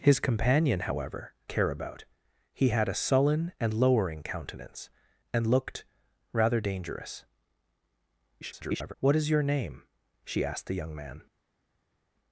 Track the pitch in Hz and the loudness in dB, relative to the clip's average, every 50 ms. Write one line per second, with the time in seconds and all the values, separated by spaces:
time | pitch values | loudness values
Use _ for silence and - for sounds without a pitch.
0 | - 147 139 - - - 117 107 110 120 131 151 165 143 104 90 - - 71 71 | 6 6 4 4 2 0 2 2 4 4 4 4 4 2 2 2 0 -2 -2 -2
1 | 69 71 - - - - _ _ _ - - 110 98 82 73 73 76 - - - | -4 -4 -6 -8 -10 -10 _ _ _ -4 0 0 2 2 0 -4 -6 -8 -8 -12
2 | - _ _ _ _ _ _ _ _ _ _ - 135 123 107 113 107 104 90 - | -18 _ _ _ _ _ _ _ _ _ _ 0 2 2 4 2 0 0 -2 -4
3 | - - 135 131 139 147 151 156 165 175 - _ 120 110 107 110 123 131 127 117 | 0 2 4 4 4 4 2 0 -2 -4 -4 _ -2 0 2 2 4 4 4 4
4 | 95 85 80 78 76 - - 85 76 71 - 65 62 - - - - - _ _ | 2 0 -4 -6 -8 -8 -8 -8 -8 -8 -10 -12 -12 -14 -14 -16 -18 -18 _ _
5 | _ _ _ _ _ _ - 117 113 110 123 131 - - - - - _ _ _ | _ _ _ _ _ _ -2 0 2 4 2 2 2 -2 -14 -14 -18 _ _ _
6 | _ _ _ _ _ _ - 113 110 117 120 113 107 101 98 92 87 87 - - | _ _ _ _ _ _ 0 2 2 4 2 2 0 0 -4 -4 -6 -6 -8 -8
7 | - - - - - _ _ _ _ _ _ _ _ _ _ _ _ _ _ _ | -10 -12 -14 -16 -18 _ _ _ _ _ _ _ _ _ _ _ _ _ _ _
8 | _ _ _ _ _ _ _ _ - - - - - 71 - - - - - _ | _ _ _ _ _ _ _ _ -16 -16 -14 -10 -6 -6 -4 -4 -6 -10 -8 _
9 | - 135 143 156 151 147 156 151 143 143 143 143 113 76 64 65 - _ _ _ | 2 2 2 2 2 2 2 2 2 0 0 -2 -2 -6 -8 -12 -18 _ _ _
10 | _ _ _ _ _ - - 101 69 71 76 - - - 95 90 80 80 78 76 | _ _ _ _ _ -4 -2 -2 -2 -2 -4 -8 -6 -4 -4 -4 -4 -6 -8 -8
11 | 71 69 64 80 - _ _ _ _ _ _ _ _ _ _ _ _ _ _ _ | -10 -10 -12 -14 -18 _ _ _ _ _ _ _ _ _ _ _ _ _ _ _
12 | _ _ _ _ _ _ | _ _ _ _ _ _